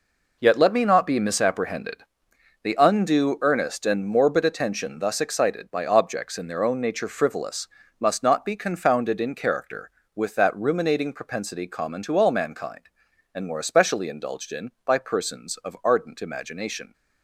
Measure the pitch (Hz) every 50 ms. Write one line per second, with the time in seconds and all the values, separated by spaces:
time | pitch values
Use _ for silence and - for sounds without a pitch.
0 | _ _ _ _ _ _ _ _ 123 113 107 123 156 190 208 247 240 208 190 180
1 | - - 139 120 104 104 101 - 113 95 - - 92 - 98 71 - - - _
2 | - _ _ _ _ _ _ _ _ _ _ _ _ 107 107 - 143 170 208 214
3 | 196 170 156 147 143 139 - - - 143 147 117 82 73 - - - 104 104 98
4 | 98 101 107 117 135 147 147 165 156 160 160 - 139 107 101 - - 71 69 76
5 | 98 104 - - 156 - - - 127 101 - - - _ - 90 85 71 104 113
6 | 101 - - - - - - 101 90 82 85 85 104 117 127 127 123 117 110 -
7 | 117 107 - - 147 135 - 85 62 50 - - - _ _ - - _ _ _
8 | 113 107 - - - 123 139 - - 202 214 208 - 202 180 165 - 147 127 123
9 | 120 113 110 98 113 127 143 - - 117 76 65 - _ - 50 50 - _ _
10 | _ _ _ 104 110 104 - - 101 92 - 101 107 139 165 175 170 160 147 143
11 | 143 143 - - - - - 110 101 - 90 85 90 87 - - 82 80 82 95
12 | 101 - 151 185 220 196 127 98 82 78 78 - - 64 - - _ _ _ _
13 | _ _ _ _ _ _ _ 95 95 85 80 78 - - _ 165 185 - - 107
14 | 92 78 73 76 69 65 67 - - - 76 73 98 139 _ _ _ - 131 135
15 | _ - - 95 85 - - 62 60 - - - - 92 85 - - 113 123 113
16 | - 73 - - 101 85 73 65 69 - 82 90 107 90 - - - 50 _ _
17 | _ _ _ _